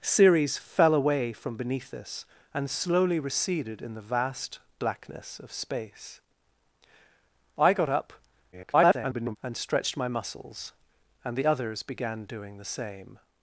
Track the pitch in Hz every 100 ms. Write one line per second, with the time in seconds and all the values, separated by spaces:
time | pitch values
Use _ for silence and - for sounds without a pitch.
0 | - 202 190 170 147 - - - 160 156
1 | 139 143 120 110 135 113 123 131 - 123
2 | - - - - _ 147 139 - 180 175
3 | 185 170 139 - - 175 110 110 120 110
4 | 104 120 131 127 - - _ _ 117 101
5 | - - - - 123 - - 127 110 -
6 | - - _ _ _ _ _ _ _ _
7 | _ _ _ _ _ - 160 196 147 135
8 | - - _ _ _ 90 92 147 180 131
9 | 127 113 117 107 127 117 - 151 - -
10 | 123 120 104 - - - - _ _ _
11 | _ _ 123 120 151 143 117 107 - 117
12 | 117 110 104 113 101 101 101 - 110 98
13 | 98 107 _ _